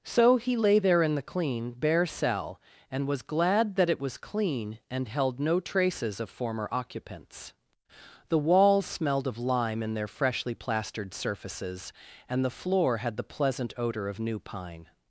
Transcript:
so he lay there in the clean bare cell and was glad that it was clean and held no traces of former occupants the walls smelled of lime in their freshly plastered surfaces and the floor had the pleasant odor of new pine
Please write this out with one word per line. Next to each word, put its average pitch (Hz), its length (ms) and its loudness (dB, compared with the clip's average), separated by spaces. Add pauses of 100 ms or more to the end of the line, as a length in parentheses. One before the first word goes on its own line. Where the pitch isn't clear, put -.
so 247 340 6
he 247 200 0
lay 214 220 6
there 175 240 6
in 151 120 2
the 143 60 -2
clean 123 500 -2
bare 151 340 2
cell 98 540 -2 (300)
and 135 180 -2
was 139 140 -2
glad 190 540 0
that 180 140 4
it 170 100 2
was 135 180 -4
clean 127 640 -2 (100)
and 131 180 -4
held 131 320 0
no 160 200 2
traces 180 600 0
of 110 100 -4
former 113 420 -4
occupants - 840 -8 (760)
the 160 100 4
walls 190 460 6
smelled 139 420 -2
of 113 100 -4
lime 117 460 0
in 110 100 -2
their 107 140 -2
freshly 123 480 -2
plastered 110 580 -4
surfaces 95 760 -6 (380)
and 131 160 0
the 127 40 0
floor 175 480 0
had 107 200 -4
the 117 60 -6
pleasant 131 540 -2
odor 110 300 -2
of 101 120 -6
new 113 200 -2
pine 85 480 -10 (240)